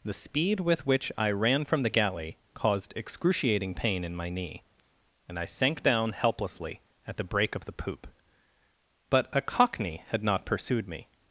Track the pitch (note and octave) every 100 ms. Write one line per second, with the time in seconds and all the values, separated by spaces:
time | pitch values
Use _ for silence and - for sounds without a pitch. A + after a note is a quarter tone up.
0 | A2 - - D3+ F3+ G3+ E3+ E3 - C3
1 | - - G#2+ G2+ A2 C3+ D3 D3+ A#2 A2
2 | G#2 F2 D#2+ - _ - A2+ G2+ - -
3 | - - E3+ F3+ C3 G#2 F#2+ F2+ A2+ F#2
4 | F2 F2 E2+ F2+ F2+ - _ _ _ _
5 | _ _ - F2 E2+ - C3 D#3 C3+ A#2
6 | A2+ G2+ A#2 - G2+ - D#2+ C2 _ _
7 | - G2+ F#2 G2+ G#2+ G2 - - - D#2
8 | - - _ _ _ _ _ _ _ _
9 | _ C3 - C#3 - - B3 - F#2+ D#2+
10 | - A2 G#2+ G2 - G#2 - A#2+ G2 D#2+
11 | - _ _